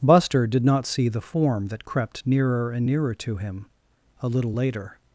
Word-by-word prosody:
Buster 145 -5 +6
did 125 +2 +1
not 135 -2 +4
see 125 -4 +1
the 115 0 -4
form 130 - 0
that 110 +2 -10
crept 130 -5 -4
nearer 125 -2 +1
and 120 +1 -1
nearer 140 -3 0
to 110 0 -6
him, 100 0 -9 0.5
a 125 - -3
little 120 -2 -1
later. 115 -4 -4
125 Hz, 185 wpm, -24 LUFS, 110-135 Hz, 0.5 s, Buster